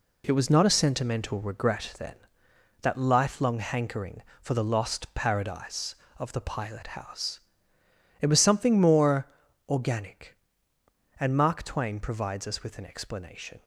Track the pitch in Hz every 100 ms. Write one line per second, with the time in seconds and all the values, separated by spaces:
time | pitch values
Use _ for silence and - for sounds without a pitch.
0 | _ _ - 135 123 151 196 - 151 131
1 | 123 113 104 101 104 98 120 104 - -
2 | - - _ _ _ _ _ _ 127 131
3 | 131 123 135 - 131 117 104 123 120 113
4 | 92 - - - - 117 110 113 110 -
5 | - - 120 101 101 82 - - - -
6 | _ - 127 127 - - 107 110 - -
7 | - - - - _ _ _ _ _ _
8 | _ _ 147 151 - 208 247 214 170 156
9 | 147 139 - _ _ _ - 139 123 117
10 | 101 _ - _ _ _ _ _ _ _
11 | _ _ 135 135 151 165 - 156 117 104
12 | 117 110 101 98 107 - 110 - 92 -
13 | - 104 85 - - -